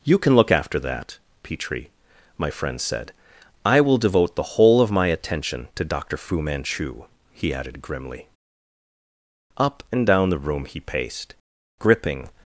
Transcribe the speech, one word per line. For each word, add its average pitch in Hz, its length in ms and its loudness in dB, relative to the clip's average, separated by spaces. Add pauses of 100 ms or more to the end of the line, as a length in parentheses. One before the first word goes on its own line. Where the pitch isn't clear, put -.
"You 165 140 4
can 139 180 4
look 113 140 6
after 76 300 0
that, 65 400 -8 (240)
Petrie," - 480 -8 (440)
my 78 140 -4
friend 67 320 -6
said. - 320 -8 (500)
"I 127 180 4
will 135 180 4
devote 92 360 2
the - 220 -4
whole 113 240 8
of 113 80 4
my 95 180 2
attention 76 680 -4
to 85 100 -2
Doctor 76 320 -6
Fu 87 240 -4
Manchu!" 71 640 -6 (260)
he - 220 -4
added 65 300 -10
grimly. 65 420 -10 (1300)
Up 139 340 -2
and 120 160 0
down 95 220 4
the 80 100 -2
room 71 240 -4
he 82 160 -12
paced, - 540 -8 (460)
gripping 78 500 0 (220)